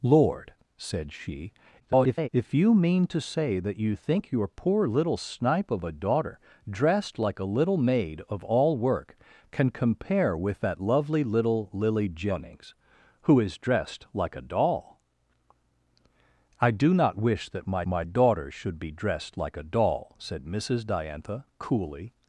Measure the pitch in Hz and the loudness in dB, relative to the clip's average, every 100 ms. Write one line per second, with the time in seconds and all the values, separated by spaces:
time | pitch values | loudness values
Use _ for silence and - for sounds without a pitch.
0 | 123 156 113 - - _ _ _ - 92 | 8 6 6 2 -12 _ _ _ -6 -6
1 | 73 - - 73 82 _ - - _ - | -6 -10 -10 -8 -10 _ -20 -20 _ 4
2 | 139 123 147 127 - 135 214 220 170 180 | 4 0 -2 -2 0 2 6 6 4 2
3 | 180 165 - - 151 92 95 101 107 101 | 2 -2 -4 -4 -2 -2 -2 -2 -2 -2
4 | - 135 - 123 98 - 180 208 160 120 | 0 -2 0 -2 -2 -2 -2 0 2 0
5 | 165 117 - - 120 170 202 104 85 76 | 0 -2 -6 -2 0 0 0 -4 -4 -4
6 | 95 139 - - _ - - 98 147 202 | 0 0 -2 -10 _ -18 -12 0 2 2
7 | - - 107 95 95 110 165 190 127 127 | -2 -2 -2 -2 -2 0 2 2 2 2
8 | 85 78 - 101 90 120 151 139 123 95 | -2 -8 -8 -8 0 2 2 2 0 -2
9 | 71 - - - _ - 131 - 120 107 | -4 -20 -20 -20 _ 0 0 2 0 0
10 | - 196 147 82 95 98 104 87 95 135 | 0 0 2 0 -2 -2 -4 -2 0 0
11 | 147 156 127 110 113 113 104 98 110 110 | 2 0 2 2 2 0 -2 -2 0 0
12 | 104 80 101 87 78 - - _ _ _ | -2 -4 -4 -4 -6 -18 -20 _ _ _
13 | _ _ - 135 101 - - 117 76 - | _ _ 4 4 4 -4 0 0 0 -12
14 | - 101 85 65 64 92 156 135 - - | -8 -4 -4 -4 -4 0 0 0 -8 -20
15 | _ _ _ _ _ _ _ _ _ _ | _ _ _ _ _ _ _ _ _ _
16 | _ _ _ _ _ _ 120 107 147 185 | _ _ _ _ _ _ 0 4 4 4
17 | 135 92 113 104 - 95 95 92 90 87 | 2 2 0 0 -4 -8 -4 -2 -2 -2
18 | 85 104 123 87 71 - 98 80 80 78 | -2 2 4 2 -4 -8 -8 -6 -10 -6
19 | 104 80 - - 76 - 78 113 101 73 | -4 -4 -8 -8 -8 -8 -4 0 2 0
20 | - _ - - 71 104 - 123 110 92 | -8 _ -12 -10 -6 -8 -4 -4 -2 -6
21 | 78 76 - 110 - _ - 123 82 71 | -6 -10 -10 -12 -12 _ -2 -2 -2 -8
22 | 104 _ | -14 _